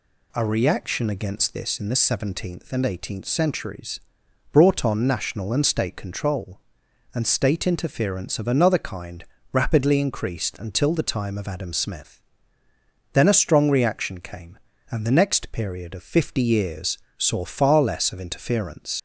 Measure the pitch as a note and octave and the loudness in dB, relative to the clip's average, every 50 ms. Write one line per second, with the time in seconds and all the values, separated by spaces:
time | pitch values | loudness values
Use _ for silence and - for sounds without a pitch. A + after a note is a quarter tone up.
0 | _ _ _ _ _ _ _ B2 A#2 G#2+ A2 A2 A#2+ C#3+ F#3+ A#3+ - - - - | _ _ _ _ _ _ _ -4 -2 0 0 2 2 2 0 0 -2 -6 -4 -2
1 | A#2+ G#2+ G#2 F#2+ - G2 G2+ - - - - - - - - - G2+ G#2 B2 - | -2 -2 -2 -4 -4 -6 0 0 0 0 0 -4 -6 -4 -4 -4 -2 0 2 4
2 | - - A#2+ G#2 - G2+ F#2 - - F2+ F2+ - - - C3 B2+ C3 A#2 F#2 - | 4 4 2 0 -4 -6 -6 -6 -6 -8 -10 -12 -10 -6 -4 -2 -2 -2 -2 -4
3 | - - G2+ F#2+ - - - - D#3+ D#3 - - - G#2 - - - - - - | -6 -8 -8 -6 -2 0 0 2 0 0 -2 -4 -8 -8 -10 -10 -10 -10 -10 -10
4 | - _ _ _ _ _ _ _ _ - - C#3+ E3+ F#3+ F#3 - - A2+ G#2+ G#2+ | -12 _ _ _ _ _ _ _ _ 4 6 8 8 8 6 2 0 0 0 2
5 | A#2 C3+ B2+ G#2 - - - G#2+ F#2+ G2 A#2 C#3 D3 - - - G2+ F2+ - - | 2 0 0 -2 -4 -6 -6 -6 -4 -2 -2 2 2 2 2 2 -2 -4 -6 -10
6 | - F#2+ F2 - - D3 D3+ A#2+ F#2 - F#2 _ _ _ _ _ _ _ _ _ | -12 -10 -8 -4 -2 -2 -2 -2 -6 -10 -18 _ _ _ _ _ _ _ _ _
7 | _ _ - A#2+ A#2 - - - - C3+ C#3+ - - F3+ F3 - - D3 - - | _ _ -6 0 2 2 2 4 4 2 2 2 0 -2 0 -2 -4 -8 -4 -4
8 | A2 G2 F#2 F#2 F#2+ - - - G#2 A#2 B2 C#3 E3+ F#3 F#3 E3 - - G#2 F2+ | -4 -2 -2 -6 -2 -2 -2 -2 0 0 2 4 4 4 4 2 -2 -6 -8 -8
9 | F2 E2+ F2 F2 - - _ _ _ - - C3 B2 - - C#3 B2+ C#3+ D3 C#3 | -8 -10 -12 -14 -16 -18 _ _ _ -2 0 0 2 4 4 4 4 4 2 2
10 | C#3+ C#3 - - - G2 F2 D#2+ - - - - G#2+ A2 - - C#3+ D3 E3+ D#3+ | 0 -2 -4 -4 -6 -6 -4 -4 -4 -6 -6 -6 -10 -2 0 2 2 2 0 0
11 | - - - A2 G2+ G2+ G2 G2+ G2 G#2 F#2+ F2+ G2 F2+ E2 - - G#2+ F2+ D2+ | -2 -2 -4 -2 -4 -4 -4 -6 -6 -6 -6 -6 -8 -4 -4 -4 -4 -4 -6 -10
12 | - - - _ _ _ _ _ _ _ _ _ _ _ _ _ _ _ _ _ | -14 -18 -20 _ _ _ _ _ _ _ _ _ _ _ _ _ _ _ _ _
13 | _ _ _ C3 D3 F#3 G3+ - - - E3 D3 D3 D3 C#3+ C3 B2 A2+ G#2 - | _ _ _ 4 4 6 4 4 4 4 4 4 4 4 2 2 2 0 -2 -4
14 | - - F#2+ F2 - - - F2 E2+ E2+ F#2 - _ _ _ _ _ - A#2 A2 | -10 -10 -10 -12 -12 -14 -14 -14 -16 -18 -20 -20 _ _ _ _ _ -8 -6 -4
15 | G#2+ A#2 B2+ D#3+ G3+ - - - - - - - A2 G2 F2+ F2+ F2 E2+ F#2+ F2+ | 0 4 4 4 4 4 2 -2 -2 -2 -6 -4 -4 -4 -6 -8 -10 -10 -12 -12
16 | - - - E3+ - - - C3+ B2 A#2 A2+ G#2+ G2 F2 D#2 D#2+ D#2+ - - - | -12 0 0 0 0 2 -2 0 2 2 2 2 0 -2 -6 -4 -4 -4 -4 -4
17 | _ _ _ _ - - - F#2+ F2 - - - C#3 C3+ D#3 D#3 C#3 G#2 E2+ - | _ _ _ _ -2 -2 0 -2 -4 -6 0 2 4 4 6 4 4 2 0 0
18 | - - - F2+ F#2 E2+ - - - - A#2+ A2+ G2+ E2 - - _ - - - | -2 -2 -2 -4 -8 -8 -8 -8 -4 -2 -2 -2 -2 -6 -10 -12 _ -8 -6 -4